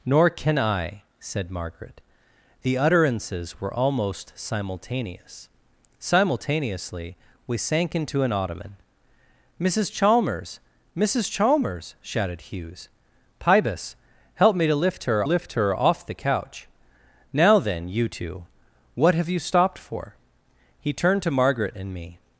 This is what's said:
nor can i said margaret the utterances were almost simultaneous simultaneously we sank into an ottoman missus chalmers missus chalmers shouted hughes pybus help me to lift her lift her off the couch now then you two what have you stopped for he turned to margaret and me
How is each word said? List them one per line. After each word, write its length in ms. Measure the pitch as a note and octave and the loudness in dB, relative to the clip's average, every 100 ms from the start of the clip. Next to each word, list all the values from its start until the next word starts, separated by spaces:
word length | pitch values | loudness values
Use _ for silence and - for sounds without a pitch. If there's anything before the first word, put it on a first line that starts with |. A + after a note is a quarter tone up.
nor 240 | C3 C#3+ E3+ | 4 4 4
can 280 | - D3+ D3 | 2 0 2
i 460 | A2 G2 E2 G2 _ _ | 2 0 -4 -8 _ _
said 320 | - G#2+ F2 | -8 -6 -4
margaret 500 | F2+ E2 - - - _ _ _ _ _ _ | -6 -6 -10 -18 -18 _ _ _ _ _ _
the 140 | C3 B2+ | -2 0
utterances 840 | D3+ F3 D#3 A2+ - F2+ E2+ - | 4 4 4 0 -4 -6 -8 -8
were 120 | G2 | -6
almost 600 | A#2 C3+ C3+ G2+ F#2+ - | -2 -2 0 -2 -4 -14
simultaneous 1120 | - - A2 G2 F#2 - C3 G#2 F2 - - - _ _ _ _ _ | -16 -8 -6 -6 -8 -6 -6 -6 -10 -18 -20 -20 _ _ _ _ _
simultaneously 1160 | - F3 G3 A#2+ - D#3 C3 F#2 - F2 E2+ E2+ _ _ | 0 2 2 0 -2 -2 -2 -6 -8 -10 -10 -14 _ _
we 120 | - A#2+ | -6 -4
sank 360 | - D#3 E3+ | -2 -2 0
into 300 | E3 D3+ C#3 | -2 -2 0
an 100 | C3 | 0
ottoman 440 | G2+ F#2 E2+ F#2+ G2+ _ _ _ _ _ _ _ _ | 0 -2 -6 -12 -18 _ _ _ _ _ _ _ _
missus 320 | F3+ G#3+ G3+ | -2 0 -4
chalmers 680 | - G3+ A#3+ F3 F2 F#2 - _ _ _ | 2 4 4 2 -4 -8 -18 _ _ _
missus 340 | - G#3 B3+ G3+ | -2 0 0 -4
chalmers 680 | - A3 D4+ D#3 F2 - - | 0 2 4 0 -4 -10 -18
shouted 400 | - B2 F#2+ F2 | -6 -2 -2 -4
hughes 480 | - F#2+ E2 F2+ - _ _ _ _ _ | -8 -10 -8 -14 -20 _ _ _ _ _
pybus 560 | - G3+ C3+ F2 - - _ _ _ | 4 4 4 -6 -10 -18 _ _ _
help 200 | - G3+ | 4 4
me 100 | F#3 | 4
to 100 | D#3+ | 2
lift 280 | D3 F3+ - | 2 0 -2
her 200 | - G#2+ | 0 0
lift 300 | A#2+ E3+ - | 2 0 -2
her 220 | - G2+ | 0 0
off 340 | F#2+ C#3 - - | 2 2 0 -6
the 80 | |
couch 540 | - C#3 B2+ - - - _ _ _ _ _ _ | -4 -2 -2 -4 -18 -20 _ _ _ _ _ _
now 280 | C#3 F3+ G#3+ | 2 6 6
then 280 | G#2+ F2 F2 | 4 -2 -4
you 200 | G#2 A#2 | -2 -2
two 360 | - E2+ F2 E2+ _ _ _ _ | -4 -8 -8 -14 _ _ _ _
what 200 | - D#3+ | 2 2
have 140 | E3+ E3 | 2 0
you 100 | F3+ | -4
stopped 400 | - F3+ F#3 - | 0 2 2 -2
for 380 | - G#2+ - _ _ _ _ _ _ _ | -10 -10 -10 _ _ _ _ _ _ _
he 120 | D3 | -6
turned 300 | C#3 F3 G3 | 0 2 2
to 80 | F3+ | 0
margaret 460 | C3+ C3 B2 G#2 - | 2 2 2 -2 -4
and 160 | F#2+ | -8
me 280 | F2+ E2 F2 _ | -8 -10 -16 _